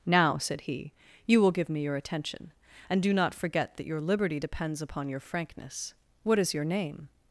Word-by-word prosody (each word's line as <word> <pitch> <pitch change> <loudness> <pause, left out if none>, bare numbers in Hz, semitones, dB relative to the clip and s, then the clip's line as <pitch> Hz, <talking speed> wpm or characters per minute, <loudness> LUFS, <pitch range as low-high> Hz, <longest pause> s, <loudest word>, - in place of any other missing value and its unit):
"Now," 175 -2 +6
said - - -3
he, - - -7 0.3
"you 230 -1 +8
will 195 -2 +8
give 175 -2 -1
me 150 -2 -2
your 145 -1 -1
attention; 155 +3 -6 0.4
and 185 +1 +3
do 200 0 +4
not 180 -3 +3
forget 165 -3 -2
that - - -8
your 155 -1 -4
liberty 190 -2 +1
depends 155 0 -5
upon 145 -2 -6
your 135 0 -5
frankness. 135 -4 -7 0.3
What 225 -1 +5
is 185 -4 +3
your 150 -1 -2
name?" 165 -4 -3
165 Hz, 195 wpm, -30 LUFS, 150-185 Hz, 0.4 s, you